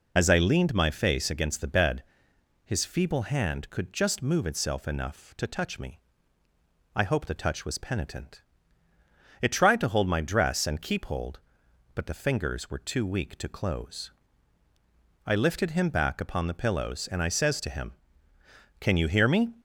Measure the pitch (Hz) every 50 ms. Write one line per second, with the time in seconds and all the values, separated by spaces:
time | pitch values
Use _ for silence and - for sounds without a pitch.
0 | _ _ _ 90 87 90 90 85 85 95 147 175 180 156 120 92 80 80 - -
1 | - 95 69 67 - - 80 78 80 76 - - - 69 - 90 87 71 62 65
2 | - _ _ _ _ _ _ _ _ _ _ _ _ _ 107 - - - - 165
3 | 185 165 170 135 107 - 139 143 110 80 71 69 71 - - - 90 - - -
4 | 202 208 - - 123 131 170 165 104 80 73 - - 76 69 69 - 78 73 69
5 | 65 69 - - - - - - 120 - - - 175 - - - 67 64 - _
6 | _ _ _ _ _ _ _ _ _ _ _ _ _ _ _ _ _ _ _ 127
7 | 104 - 151 147 - - 82 - - 85 78 - - 78 - - - - - -
8 | 73 - - 65 67 - - - _ _ _ _ _ _ _ _ _ _ _ _
9 | _ _ _ _ _ - - - - 123 - - 180 185 156 127 - 117 104 107
10 | 101 92 85 80 80 - 98 110 90 67 62 - - 80 76 71 - - - 98
11 | - - 76 64 60 62 67 - _ _ _ _ _ _ _ _ _ _ _ -
12 | - - 82 - - 139 135 107 80 67 62 60 - - - 67 _ - - 131
13 | 110 92 95 98 76 - - _ - - - - - 98 76 60 58 - - -
14 | - - _ _ _ _ _ _ _ _ _ _ _ _ _ _ _ _ _ _
15 | _ _ _ _ _ - 107 104 120 175 - - 196 170 151 180 185 170 - 85
16 | 73 69 - - - - - 90 85 85 85 - - 117 98 73 58 58 64 -
17 | - - 95 90 82 82 - - 151 151 135 - - - - 71 64 58 - _
18 | _ _ _ _ _ _ _ _ _ - - - - _ _ _ - 104 95 85
19 | 82 78 90 107 107 120 165 214 233 233 - -